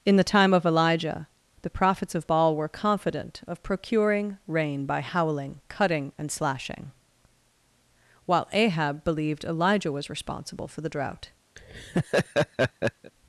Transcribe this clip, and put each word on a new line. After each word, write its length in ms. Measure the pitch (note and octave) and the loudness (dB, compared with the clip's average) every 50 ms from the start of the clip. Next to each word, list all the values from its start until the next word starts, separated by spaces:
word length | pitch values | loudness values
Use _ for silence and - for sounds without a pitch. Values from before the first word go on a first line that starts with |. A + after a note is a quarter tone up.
| _ | _
In 120 | G3+ G3+ | 6 6
the 80 | G3 F3+ | 6 6
time 280 | - - G#3 F#3+ F#3+ | 6 4 6 6 6
of 140 | F#3 F3 D#3+ | 6 4 4
Elijah, 600 | E3+ D#3+ E3 E3 E3 E3 E3 E3 D#3 - D#3+ D#3 _ _ _ _ _ _ _ | 4 4 4 4 4 2 0 -2 -6 -6 -8 -10 _ _ _ _ _ _ _
the 80 | - E3+ | -10 -10
prophets 460 | - - F#3+ F#3 F#3+ - G3 - - | -2 2 2 2 2 0 -4 -6 -6
of 120 | E3+ D#3 | -6 -2
Baal 300 | - E3 D#3+ E3 D#3+ D#3 | 2 2 4 4 4 4
were 140 | D3+ D3+ D#3 | 0 -4 -6
confident 720 | - - - G#3 G#3 G3 - E3+ C#3 C#3+ - F3 - - - - | -6 -2 0 0 0 2 0 -4 -4 -4 -10 -10 -14 -16 -12 -12
of 160 | F3 - - | -12 -10 -4
procuring 720 | - G3 - - - A#3 A3 G#3 G#3 G#3 G#3 G#3 G#3 G3 - _ | -6 -6 -6 -2 0 2 2 4 4 2 0 -2 -4 -8 -10 _
rain 400 | - D#3 D#3+ D#3 D3 C#3+ C#3 C#3 | -2 -2 0 0 0 -2 -4 -2
by 140 | C#3+ D3 D3 | -2 -2 -4
howling, 580 | C3+ - - F3+ E3 D#3+ D3+ C#3+ C#3 C#3 - - _ | -4 -2 0 0 0 0 0 -4 -6 -8 -12 -14 _
cutting 460 | _ - - G#3 F#3 E3 D3+ C#3 C#3 _ | _ -2 0 0 2 2 -2 -4 -6 _
and 140 | - D3+ D3 | -10 -8 -8
slashing; 640 | - - D#3 C#3+ C3 B2+ - - - - - C#3 - _ _ _ _ _ _ _ _ _ _ _ _ _ _ _ _ _ _ _ _ _ _ _ _ _ _ | -4 -2 -2 -2 -2 -4 -8 -10 -12 -12 -12 -18 -18 _ _ _ _ _ _ _ _ _ _ _ _ _ _ _ _ _ _ _ _ _ _ _ _ _ _
while 220 | - F3+ D#3+ - - | 2 2 2 2 0
Ahab 500 | - G3+ A3+ A3+ E3 E3 D#3 D3 C#3+ D#3 | 0 2 2 2 2 0 0 -2 -2 -2
believed 400 | _ E3+ D#3+ D#3 D3+ D3+ D#3 D3 | _ -2 -2 0 -2 -2 -4 -4
Elijah 480 | - - E3 D#3+ E3+ F#3+ G#3 G#3 - E3 | -4 -6 -2 0 2 2 2 2 0 -2
was 180 | C#3 C#3+ D3 - | -4 -4 -8 -8
responsible 600 | D3 - - - C3+ - D#3 - - - D3+ D3 | -10 -10 -8 -8 -8 -8 -10 -12 -10 -10 -10 -10
for 140 | - - | -10 -8
the 60 | D3+ D#3+ | -8 -6
drought. 420 | - D3 C3 G#2+ - - - - _ _ _ _ _ - - - - - - - - E3+ - - - D3 - - - C#3 D3+ _ _ - B2+ - _ _ - - _ _ - - _ _ _ | -4 -4 -6 -6 -8 -12 -18 -20 _ _ _ _ _ -20 -20 -20 -20 -20 -18 -2 -2 -2 -2 2 0 0 0 0 0 0 0 _ _ -2 -2 -2 _ _ -4 -4 _ _ -20 -20 _ _ _